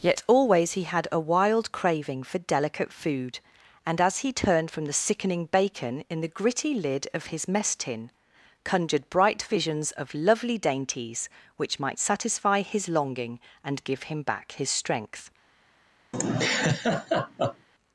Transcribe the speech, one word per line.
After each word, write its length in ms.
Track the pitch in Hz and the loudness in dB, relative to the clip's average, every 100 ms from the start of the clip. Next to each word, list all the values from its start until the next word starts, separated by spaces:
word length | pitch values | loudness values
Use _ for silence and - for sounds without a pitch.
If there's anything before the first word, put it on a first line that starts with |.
Yet 220 | 175 - | 2 2
always 460 | - 254 262 175 170 | 6 6 8 4 4
he 120 | 196 | -2
had 240 | 165 175 - | -2 -2 0
a 80 | 165 | -2
wild 520 | 156 175 202 226 220 | 2 4 4 2 -2
craving 520 | - 180 160 147 131 | -2 0 0 -2 -6
for 160 | 135 185 | -4 -6
delicate 520 | - 143 147 - - | 0 0 0 -2 -6
food, 480 | - 165 139 127 - _ _ - _ | -4 -2 -2 -4 -10 _ _ -20 _
and 160 | - 165 | -4 2
as 180 | 180 - | 2 2
he 140 | 269 | -4
turned 380 | - - 165 160 | 0 4 4 2
from 140 | - | -4
the 140 | 151 - | -2 -2
sickening 460 | - 208 190 175 | 0 0 0 -2
bacon 580 | 165 190 196 - 120 131 - | 2 2 2 -2 -6 -6 -6
in 120 | 160 | -4
the 120 | 160 | -4
gritty 400 | - 208 247 302 | 0 0 2 -2
lid 340 | 262 147 135 - | -2 0 -2 -4
of 140 | 165 - | -6 -6
his 200 | 160 - | -6 -2
mess 280 | 202 - | 0 0
tin, 340 | - - 113 113 _ _ _ - _ | -4 -6 -8 -10 _ _ _ -20 _
conjured 480 | - 185 165 147 - | -2 0 2 0 2
bright 320 | 180 202 - | 4 4 2
visions 480 | - 190 156 151 151 | -2 -2 0 -2 -4
of 240 | - 139 | -6 -8
lovely 420 | 147 175 226 240 226 | 0 4 4 2 0
dainties 720 | - 135 135 135 117 - - - - - | 0 0 -4 -6 -6 -8 -10 -14 -20 -6
which 220 | 151 - | -4 -2
might 200 | 135 - | -4 -2
satisfy 600 | - 202 226 - 202 202 | -2 0 -2 0 2 2
his 280 | 196 214 180 | 0 -4 0
longing 500 | 160 139 127 117 120 - - | 0 0 -4 -6 -10 -16 -12
and 200 | - 139 | -6 -6
give 200 | - 135 | -4 -6
him 200 | - 156 | -4 -4
back 300 | 139 101 - | -4 -4 -8
his 180 | - 135 | -6 -2
strength. 580 | - - 135 107 - - _ _ _ _ _ _ _ _ - - - - - 165 156 233 175 - - - - - - _ _ _ | -2 -2 -2 -4 -16 -20 _ _ _ _ _ _ _ _ -6 -4 -2 0 0 0 0 0 -2 -2 -2 -2 -4 -4 -4 _ _ _